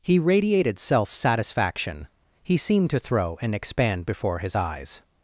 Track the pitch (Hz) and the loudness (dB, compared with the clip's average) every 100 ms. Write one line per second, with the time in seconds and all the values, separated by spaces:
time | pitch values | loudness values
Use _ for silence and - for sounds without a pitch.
0 | - 180 160 196 208 196 147 95 - 131 | 4 4 6 2 4 2 2 -2 2 2
1 | 101 - 131 113 107 - 95 - - 76 | 2 0 0 0 0 0 -2 -2 -6 -8
2 | 76 _ _ _ - 180 - 202 175 139 | -14 _ _ _ -2 0 2 2 2 0
3 | - 120 87 82 113 104 - - 117 92 | 0 -2 -2 -4 -4 -4 -4 0 0 0
4 | 87 104 101 87 98 104 85 71 67 - | -4 -4 -2 -2 -2 -2 -2 -6 -10 -12
5 | _ _ | _ _